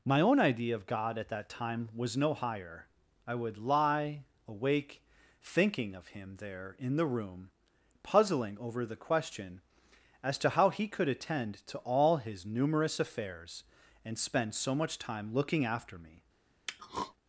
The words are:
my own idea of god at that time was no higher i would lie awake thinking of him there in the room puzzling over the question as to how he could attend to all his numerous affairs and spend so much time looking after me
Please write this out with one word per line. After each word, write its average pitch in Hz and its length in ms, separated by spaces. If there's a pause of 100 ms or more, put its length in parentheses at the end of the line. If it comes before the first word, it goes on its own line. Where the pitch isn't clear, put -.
my 139 140
own 240 200
idea 120 340
of 107 140
god 113 320
at 107 100
that 107 200
time 117 460
was 117 220
no 147 160
higher 95 540 (400)
i 120 80
would 117 240
lie 147 640 (240)
awake 139 560 (380)
thinking 165 520
of 92 160
him 95 300
there 95 400
in 131 160
the 165 100
room 98 440 (520)
puzzling 147 580
over 120 240
the 110 120
question 101 680 (640)
as 131 160
to 143 100
how 175 200
he 208 180
could 185 200
attend 120 600
to - 120
all 143 380
his 104 300
numerous 151 520
affairs 92 640 (400)
and 113 140
spend 113 380
so - 180
much 156 240
time 107 360
looking 143 320
after 113 340
me 80 240 (1040)